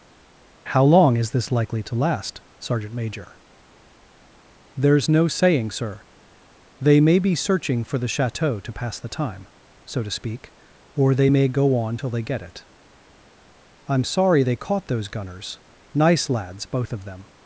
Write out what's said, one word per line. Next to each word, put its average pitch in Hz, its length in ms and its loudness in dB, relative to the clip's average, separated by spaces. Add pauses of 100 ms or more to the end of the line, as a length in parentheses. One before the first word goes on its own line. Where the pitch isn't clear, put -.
(720)
"How 131 120 4
long 147 320 6
is 117 160 -2
this 127 220 -2
likely 113 300 -2
to - 120 -8
last, 127 460 -4 (180)
Sergeant 107 340 -6
major" 113 460 -10 (1400)
"There's 143 320 2
no 156 220 4
saying, 143 420 2
sir. 101 320 -8 (800)
They 147 180 6
may 156 200 6
be 185 180 0
searching 131 480 -2
for - 140 -6
the 120 100 -4
chateau 127 500 -2
to 113 140 -10
pass - 260 -8
the 117 100 -12
time, 95 400 -8 (380)
so - 160 -6
to 104 80 -6
speak, - 420 -8 (440)
or 135 180 4
they 139 160 4
may 139 220 4
go 139 260 2
on 117 220 -4
till 120 160 -6
they 117 100 -4
get 113 220 -6
it. - 220 -20 (1200)
I'm 131 160 0
sorry 180 400 2
they 123 120 0
caught 196 300 -4
those 113 220 -4
gunners. 95 500 -12 (380)
Nice 156 340 2
lads, 101 380 -6
both 127 260 -4
of 101 120 -10
them." 92 260 -14 (140)